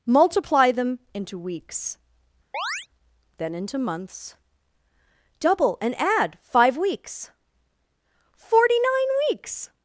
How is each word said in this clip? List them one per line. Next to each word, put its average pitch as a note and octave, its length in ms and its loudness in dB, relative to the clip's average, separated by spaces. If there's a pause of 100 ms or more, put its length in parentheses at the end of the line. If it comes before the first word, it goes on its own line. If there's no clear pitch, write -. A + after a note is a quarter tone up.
Multiply C#4 640 4
them B3 260 -2 (160)
into G3+ 240 -10
weeks, - 600 -10 (1400)
then D#3+ 180 -6
into G3 240 -6
months, F#3 560 -8 (1040)
double D#4 420 2
and A#3 160 -2
add D#4 460 -2
five B3 340 4
weeks - 540 -6 (1040)
forty A#4 380 4
nine C5 640 0
weeks! - 340 -16 (140)